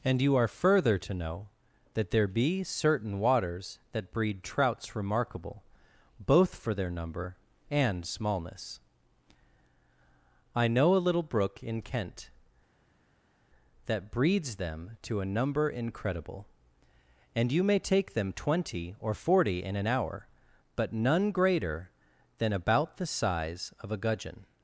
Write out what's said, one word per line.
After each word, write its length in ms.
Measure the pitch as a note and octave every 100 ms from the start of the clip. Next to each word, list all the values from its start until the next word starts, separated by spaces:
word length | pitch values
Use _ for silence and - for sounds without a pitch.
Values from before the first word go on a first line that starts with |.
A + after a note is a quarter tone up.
And 180 | C3+ B2+
you 140 | C#3
are 120 | C3+ A#2
further 500 | - F3+ G3+ C3 G2
to 160 | -
know, 340 | F#2+ D#2+ F2 G#2 _ _ _ _
that 180 | - G#2
there 160 | A2+ G2+
be 360 | G2 C3+ F#3+
certain 560 | F#3 - D3+ D#3 G#2+ G2+
waters 580 | A2 C3 F2+ F2 - - _
that 220 | A2+ F#2+
breed 300 | A#2 A2 G2
Trouts 520 | - - C3 A#2 -
remarkable, 680 | A2 G2 G#2+ A#2+ - F2 - - - _ _ _ -
both 380 | G#2+ D3+ F#3
for 180 | - -
their 160 | G2 F2+
number 460 | F2 E2 F2 F2+ F2+ _ _ -
and 360 | D3 B2 F2+
smallness. 720 | E2+ - G#2+ F#2+ E2 - - - _ _ _ _ _ _ _ _ _ _ _ _ _ _ _ _ _
I 140 | A#2+ A#2
know 260 | A#2 D#3
a 80 | F#3+
little 200 | F3+ E3+
brook 360 | D#3 A2+ G2 -
in 200 | A#2 A2+
Kent, 480 | - B2 F#2+ - - - _ _ _ _ _ _ _ _ _ _ _ _ _ _ -
that 260 | G#2+ G2+
breeds 440 | A#2+ D3 G3+ D3 G#2
them 360 | F2 D#2+ F2+ A2+
to 180 | - G#2+
a 60 | F#2+
number 420 | G2+ C3+ C#3+ D3+
incredible, 800 | - A#2 - G#2 E2+ D#2 F2 G2+ _ _ _ _ _ _ _ _ A#2
and 160 | A#2+
you 120 | D3+
may 160 | G3 G3+
take 340 | - F#3+ F#3+
them 180 | - G2
twenty 640 | - - E3+ F3 F2+ E2+ G#2
or 140 | A2
forty 480 | G#2+ - F#3 B2 F2+
in 140 | F2+ G2+
an 120 | G#2
hour, 400 | B2+ E2 E2+ - _ _ _ _ -
but 160 | A2+
none 380 | A2+ A#2+ E3 G#3
greater 580 | F#3 F#3+ F3 F2+ D#2 F2+ _ _ _ _ _
than 160 | A2
about 420 | G2 F2 A#2 E3 -
the 100 | F3
size 680 | - G#2+ F2 D#2+ F2 - -
of 100 | G2+
a 60 | G#2
Gudgeon. 480 | A2 G#2+ F#2 F2+ - _